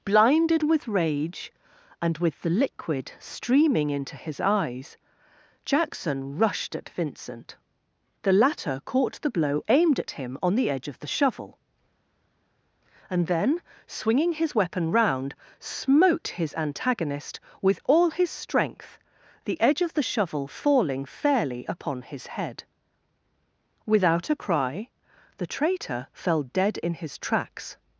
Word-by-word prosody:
Blinded 305 +11 +5
with 300 -4 +2
rage, 165 -5 -1 0.5
and 165 -1 0
with 170 -2 -1
the 170 - -1
liquid 165 - -1
streaming 260 - +2
into 140 -1 -4
his 155 -3 -9
eyes, 155 -10 -1 0.7
Jackson 150 - -1
rushed 225 -1 +1
at - - -8
Vincent. - - -7 0.7
The 195 - +4
latter 190 - +3
caught 260 0 -1
the 300 - 0
blow 150 - 0
aimed 310 0 +5
at - - -4
him 130 -1 -8
on 180 +1 +2
the 250 - +2
edge 135 0 -5
of 145 - -8
the 150 - -11
shovel, 275 - -1 1.5
and 175 -2 0
then 265 - +2 0.3
swinging 275 +10 +1
his 320 -4 -2
weapon 180 -5 +1
round 140 - +2 0.3
smote 320 +4 +3
his 165 -4 -3
antagonist 155 - -3 0.2
with 195 +1 +2
all 330 +4 +5
his 360 +1 +1
strength, - - -3 0.5
the 325 - -3
edge 300 +3 +4
of 340 -2 0
the 295 -4 +1
shovel 155 - -1
falling 165 - +1
fairly 140 - -1
upon 135 -7 -5
his 135 -5 -11
head. - - -5 1.2
Without 185 - +3
a 305 - +3
cry 170 - -2 0.5
the - - -4
traitor 285 - -2
fell 160 -5 0
dead 190 +11 0
in 170 +1 -2
his 160 -4 -9
tracks. - - -3
185 Hz, 135 wpm, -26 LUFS, -, 1.5 s, Blinded